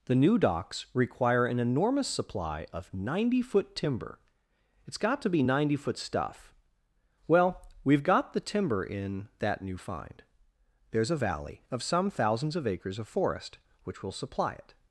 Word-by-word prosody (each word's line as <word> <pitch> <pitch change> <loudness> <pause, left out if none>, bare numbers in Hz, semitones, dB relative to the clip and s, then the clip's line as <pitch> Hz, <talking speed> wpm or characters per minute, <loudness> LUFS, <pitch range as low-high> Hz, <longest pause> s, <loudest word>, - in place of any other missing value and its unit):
The 125 - +2
new 155 - +7
docks 90 - 0
require 125 -1 +3
an 120 0 0
enormous 210 - +2
supply 80 - -4
of - - -10
ninety 200 - +1
foot 240 - 0
timber. - - -3 0.7
It's - - -7
got 280 +1 +1
to 220 - 0
be 165 -7 +3
ninety 140 +3 +3
foot 140 - -4
stuff. - - -5 0.7
Well, 180 +2 +5 0.2
we've 140 +1 +5
got 260 - +4
the 210 - +1
timber 185 - 0
in 100 +1 -6
that 105 -4 -1
new 95 -1 -7
find. - - -11 0.7
There's 110 +4 +1
a 170 - +2
valley 75 - -4
of 125 -2 -4
some 180 +7 +2
thousands 150 - 0
of 175 - -2
acres 95 +2 -4
of 110 - -8
forest - - -2 0.3
which - - -10
will - - -6
supply - - -3
it. - - -20
135 Hz, 165 wpm, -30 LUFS, -, 0.7 s, new